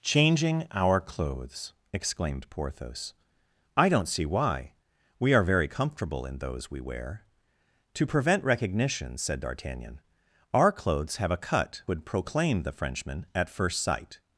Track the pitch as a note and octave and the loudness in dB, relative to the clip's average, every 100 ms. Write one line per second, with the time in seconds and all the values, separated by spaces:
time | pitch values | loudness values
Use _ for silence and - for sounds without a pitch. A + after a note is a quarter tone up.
0 | - D3 D#3 D#3+ D#3+ D#3+ - G2+ F#2 F#2+ | 4 6 6 6 2 0 -2 2 4 4
1 | - - D2+ C2 B1 - - _ _ G2 | 2 -4 -2 -2 -8 -12 -14 _ _ -6
2 | - - E2 C2+ - - C#2+ - B1 B1 | -6 -2 -4 -4 -8 -6 -6 -6 -12 -10
3 | - _ _ _ _ _ _ - F#3 D3 | -12 _ _ _ _ _ _ 2 4 4
4 | D#2 - D2+ G2 C#3 C2+ B1+ _ _ _ | 0 -2 0 0 0 -2 -8 _ _ _
5 | _ _ B2+ B2+ F2+ F#2+ C#2+ - C#3+ - | _ _ 6 6 6 4 2 0 -2 -2
6 | E2+ C#2 C2 C2+ C2 B1+ - C2+ B1+ B1 | -4 -4 -6 -6 -6 -6 -8 -10 -8 -8
7 | A#1+ G2+ _ _ _ _ _ _ _ - | -8 -10 _ _ _ _ _ _ _ -2
8 | D3 D3+ C#3 G3 C3+ A#2+ G2+ G2+ C3+ - | 0 2 2 2 2 2 2 0 0 -2
9 | C2 B1 - C#2 C2 C2 - B1 - C#2+ | -6 -6 -4 -4 -4 -6 -8 -8 -10 -16
10 | _ _ _ _ _ A#2+ F#3+ G3+ - D2 | _ _ _ _ _ 4 4 4 0 0
11 | D#2 - F2+ F2 - B2 - - - E2+ | -2 -2 0 -2 0 -2 -2 -6 -4 -4
12 | - F#2+ - D3 E3 G2+ C#2+ - C#2+ C2 | -2 -4 -2 0 2 0 -2 -4 -6 -4
13 | - C#2+ - F#2 F2 - F#2+ - - C2+ | -6 -8 -4 -2 -2 -2 -2 0 -2 -4
14 | - - _ | -6 -20 _